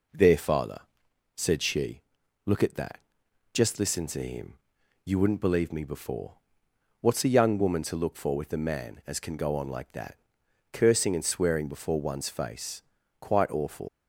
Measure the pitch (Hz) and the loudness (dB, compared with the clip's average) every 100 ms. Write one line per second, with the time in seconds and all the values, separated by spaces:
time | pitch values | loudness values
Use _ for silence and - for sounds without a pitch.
0 | _ - 92 80 - 73 58 50 _ _ | _ 6 8 8 4 0 0 -12 _ _
1 | _ _ _ - - 76 - 73 64 60 | _ _ _ -6 0 0 0 -2 -4 -8
2 | _ _ _ _ - 101 - - 67 - | _ _ _ _ -2 2 2 0 -10 -12
3 | _ _ _ _ _ - 113 - 101 - | _ _ _ _ _ 0 0 0 -4 -2
4 | 78 69 64 62 50 - _ _ _ _ | -6 -6 -8 -8 -12 -20 _ _ _ _
5 | - 95 101 104 95 87 85 78 71 71 | -2 2 2 2 2 2 0 -4 -6 -8
6 | - 60 50 _ _ _ _ _ _ _ | -8 -8 -10 _ _ _ _ _ _ _
7 | 117 - 135 123 113 104 98 85 78 85 | 0 2 4 6 4 4 2 0 -4 -4
8 | 82 - 73 71 76 80 80 73 58 53 | -4 -4 -4 -2 -4 -4 -2 -4 -8 -14
9 | - 71 - 78 78 73 67 64 - - | -10 -8 -8 -4 -2 -2 -4 -8 -10 -12
10 | 50 - _ _ _ _ _ - 117 117 | -12 -14 _ _ _ _ _ 4 6 6
11 | 107 87 - - 90 80 76 71 - 80 | 2 0 -2 0 0 0 -4 -8 -4 -2
12 | 73 69 - - 64 58 - - _ _ | -2 -6 -8 -6 -8 -8 -12 -12 _ _
13 | _ _ - 101 95 76 73 - - _ | _ _ 0 2 2 -2 -4 -8 -14 _